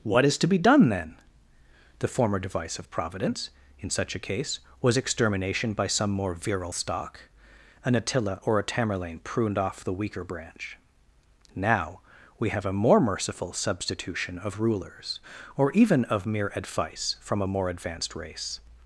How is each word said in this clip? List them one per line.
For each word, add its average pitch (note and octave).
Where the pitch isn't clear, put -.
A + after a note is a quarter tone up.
What A2
is C#3+
to F#3
be F#3+
done, A3
then? E2+
The B2
former G2+
device F#2
of -
Providence F#2+
in F#2
such -
a -
case G#2+
was B2
extermination G#2
by G2+
some G#2
more G2
virile F2+
stock. -
An B2
Attila G#2+
or A2
a G2+
Tamerlane F#2+
pruned G#2+
off F#2+
the F#2+
weaker G2
branch. -
Now, F#2
we G#2+
have G2+
a F#2+
more B2
merciful F#2+
substitution -
of G2
rulers, G2+
or C#3
even F#3+
of G2+
mere G#2
advice -
from G#2+
a G2
more F#2+
advanced F2
race. D#2+